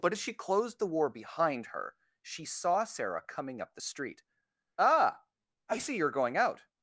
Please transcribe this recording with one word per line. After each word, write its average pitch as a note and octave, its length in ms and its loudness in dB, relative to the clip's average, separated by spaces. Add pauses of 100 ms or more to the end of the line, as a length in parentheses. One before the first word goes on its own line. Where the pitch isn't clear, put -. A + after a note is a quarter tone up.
But F3+ 120 4
as G#3 60 -4
she A#3 140 -4
closed G#3+ 460 -2
the G#3 80 0
war D#3 220 2
behind A#2+ 580 -2
her, - 280 -8 (260)
she - 220 -12
saw F3+ 400 0
Sarah G2+ 400 -4
coming C3 380 -8
up - 140 -10
the - 60 -14
street. - 440 -8 (560)
"Ah, A#3 460 4 (440)
I - 100 0
see B3+ 180 -4
you're D3+ 140 2
going B2+ 260 2
out." A3 280 0 (180)